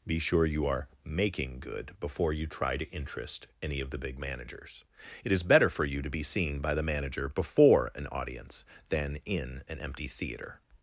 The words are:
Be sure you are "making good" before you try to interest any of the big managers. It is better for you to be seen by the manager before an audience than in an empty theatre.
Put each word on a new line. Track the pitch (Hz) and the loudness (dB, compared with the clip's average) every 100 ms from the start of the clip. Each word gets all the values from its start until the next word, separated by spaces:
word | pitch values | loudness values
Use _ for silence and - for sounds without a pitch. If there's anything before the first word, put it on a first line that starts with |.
| - | -2
Be | 80 | 0
sure | - 85 80 | 2 4 4
you | 76 | 2
are | 73 65 69 - | 0 -2 -6 -14
"making | 78 78 104 87 65 64 | -6 0 0 0 -6 -8
good" | 64 52 - - | -8 -8 -10 -8
before | 80 - 82 | -8 0 0
you | 78 80 | 0 -4
try | - 65 | -2 -2
to | 69 78 | -2 -6
interest | - 69 62 60 - - _ | -6 -6 -6 -6 -6 -8 _
any | 76 69 | -4 -4
of | 67 | -4
the | 67 | -6
big | 67 64 | -6 -6
managers. | 69 62 58 - - - _ - - - | -8 -8 -10 -14 -14 -18 _ -20 -18 -10
It | - | 0
is | 95 | 2
better | 87 151 95 | 6 6 6
for | - | 2
you | 73 69 | -2 -2
to | 71 | -4
be | 78 | -2
seen | - 104 78 71 | 0 0 0 -2
by | 76 | 0
the | 76 | 0
manager | 78 73 69 67 69 | 0 -2 -4 -4 -2
before | - - - 143 87 60 | -2 2 8 10 10 4
an | - 71 | -6 -6
audience | 65 64 60 - - - - _ | -4 -6 -8 -8 -8 -10 -20 _
than | 78 71 73 | -2 0 -4
in | - 92 65 64 - | -4 -4 -4 -10 -10
an | |
empty | 76 69 67 71 | -8 -8 -8 -10
theatre. | - 64 57 - - _ - | -8 -8 -8 -12 -14 _ -20